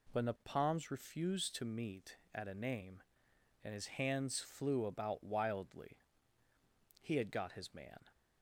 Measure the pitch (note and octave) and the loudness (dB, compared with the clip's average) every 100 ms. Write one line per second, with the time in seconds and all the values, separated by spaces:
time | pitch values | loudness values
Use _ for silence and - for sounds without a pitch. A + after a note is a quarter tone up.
0 | - A#2+ A#2+ A2+ - C#3 D3 D#3+ - C3+ | 0 2 2 0 0 4 4 4 0 -6
1 | - D3+ F3 F#3+ - - A#2 A2 A#2 F#2+ | -6 0 0 2 0 -2 -2 0 -2 -6
2 | - - - G#2+ G2+ G2 B2 A#2+ F#2 F#2 | -12 -18 -8 -6 -4 -2 0 -2 -4 -14
3 | - _ _ _ _ _ G#2+ G#2 - - | -18 _ _ _ _ _ -6 -6 -6 0
4 | C3+ C3+ C3+ - - - C#3+ C3 G#2+ F#2 | 2 2 0 -2 -6 -2 2 4 2 0
5 | G#2+ G2+ G2 G#2+ A2 G2 F#2+ D2+ - - | 0 0 0 4 4 2 -2 -10 -14 -16
6 | _ _ _ _ _ _ _ _ _ - | _ _ _ _ _ _ _ _ _ -16
7 | - D3+ G#2 A2 F2+ - F2+ E2 C2+ - | 0 2 2 -2 -4 -6 -10 -10 -12 -14
8 | - _ _ _ | -18 _ _ _